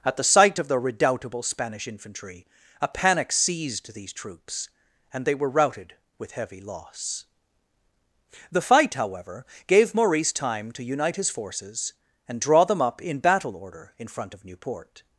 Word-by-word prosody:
At - - -2
the - - -4
sight 195 -1 +7
of 165 -5 -4
the 135 -3 0
redoubtable 125 0 -2
Spanish 110 -3 -5
infantry 100 -5 -15 0.3
a - - +1
panic 185 0 +1
seized 140 - 0
these 100 -3 -13
troops - - -10 0.4
and 130 -1 -8
they - - +2
were 140 -1 -3
routed 150 -2 0 0.2
with - - -13
heavy 95 0 -10
loss. 100 - -9 1.3
The 180 0 0
fight, 265 - +5
however, 95 +6 -8 0.2
gave 215 +3 +6
Maurice 160 -9 +2
time 110 0 -5
to 125 - -12
unite 150 +8 -3
his 195 - 0
forces 105 +3 -7 0.3
and 120 -1 -9
draw 155 +6 +6
them 210 -1 -1
up 120 - -1
in 150 -6 -6
battle 190 +6 +2
order 95 -2 -18
in - - -13
front - - -11
of - - -21
Nieuport. 90 -1 -13
130 Hz, 160 wpm, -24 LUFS, 105-175 Hz, 1.3 s, sight